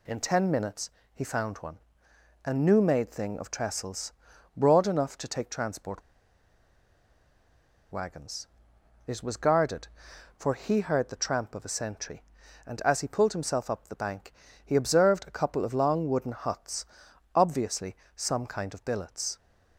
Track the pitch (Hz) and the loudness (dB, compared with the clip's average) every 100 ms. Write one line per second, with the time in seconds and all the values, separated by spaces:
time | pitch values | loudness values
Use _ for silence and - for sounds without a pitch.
0 | - 113 - 180 190 135 104 - - _ | -8 -6 2 2 4 2 0 -6 -12 _
1 | _ - 131 120 110 98 80 80 _ _ | _ -8 -2 -2 -2 -6 -12 -14 _ _
2 | _ _ _ _ - 135 156 214 190 131 | _ _ _ _ -4 2 6 6 6 2
3 | 117 - 104 104 - - 113 - 95 95 | 0 -4 -6 -6 -8 -4 -4 -4 -8 -8
4 | - _ - - _ - 139 160 190 170 | -12 _ -20 -20 _ 2 6 6 6 0
5 | 139 - - - 117 - 113 - - 98 | -2 -6 -8 -6 -6 -6 -6 -6 -10 -12
6 | _ _ _ _ _ _ _ _ _ _ | _ _ _ _ _ _ _ _ _ _
7 | _ _ _ _ _ _ _ _ _ 95 | _ _ _ _ _ _ _ _ _ -6
8 | 92 80 71 - - _ _ _ _ _ | -6 -10 -14 -14 -14 _ _ _ _ _
9 | - 120 120 110 151 160 151 87 - - | -10 -6 -6 0 2 4 2 -2 -10 -20
10 | - - - _ 143 131 - 214 175 147 | -20 -20 -20 _ -2 -2 2 0 2 0
11 | 123 107 - 127 110 101 - - 113 101 | 0 -4 -2 -2 -2 -10 -8 -6 -6 -6
12 | - 143 _ - - - - 120 - 139 | -12 -12 _ -20 -20 -20 -12 0 2 2
13 | 139 - 214 175 151 131 - 110 - - | 0 2 2 2 -2 -2 -2 -6 -6 -6
14 | 104 98 - _ - - - 139 123 160 | -4 -4 -14 _ -20 -20 0 2 4 6
15 | 190 190 - - 151 139 107 131 139 160 | 6 4 -2 -4 -2 0 -2 2 2 2
16 | 156 131 127 117 123 - - - - - | 2 0 -2 -6 -4 -4 -6 -10 -10 -20
17 | - _ _ 160 180 143 110 - 95 - | -20 _ _ 2 4 2 -2 -4 -8 -10
18 | _ - - 123 123 - 98 101 - 110 | _ -8 -2 -2 -2 -6 -6 -6 -4 -4
19 | 87 - - - _ _ _ | -4 -8 -8 -8 _ _ _